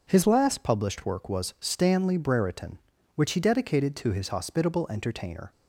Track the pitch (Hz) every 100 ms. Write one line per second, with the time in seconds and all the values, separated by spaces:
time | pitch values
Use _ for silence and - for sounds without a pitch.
0 | - 190 208 240 277 - - 107 101 -
1 | - 92 - 95 90 - - - 180 185
2 | 185 180 139 123 95 - 90 - _ _
3 | _ - 151 185 202 233 254 147 139 143
4 | 117 98 92 98 - - 165 170 156 107
5 | 117 - 92 80 - _